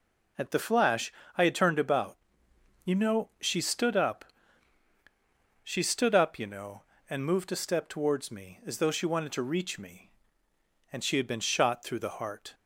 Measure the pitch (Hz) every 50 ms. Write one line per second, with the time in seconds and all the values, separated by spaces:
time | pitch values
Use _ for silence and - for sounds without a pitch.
0 | _ _ _ _ _ _ _ - 139 - - 147 - - 220 240 214 135 113 117
1 | - - - - - - - - 175 165 - - 190 175 160 147 143 135 143 127
2 | 104 - - _ _ _ _ _ _ _ _ _ _ _ _ _ _ 185 185 196
3 | 220 220 220 226 214 _ _ _ - - - 175 151 - - - 240 240 208 196
4 | 160 120 104 - - - _ _ _ _ _ _ _ _ _ _ _ _ _ _
5 | _ - _ _ _ _ _ _ _ _ _ _ _ - - 190 170 - - -
6 | 247 233 202 190 165 - - - 110 101 101 98 101 101 101 98 _ _ _ _
7 | _ - 147 139 135 151 180 190 180 - 185 - - - 180 160 160 _ - 156
8 | 147 147 147 135 - - 117 101 98 95 92 - - 185 117 - 170 156 151 -
9 | - 160 165 165 156 143 - 139 123 127 160 185 180 - - - 98 90 87 -
10 | - _ _ _ _ _ _ _ _ _ _ _ _ _ _ _ _ _ - 127
11 | - - - 139 127 117 120 113 - - - - 143 120 123 - - - 123 113
12 | 113 101 - - 117 104 101 - _ - - _ _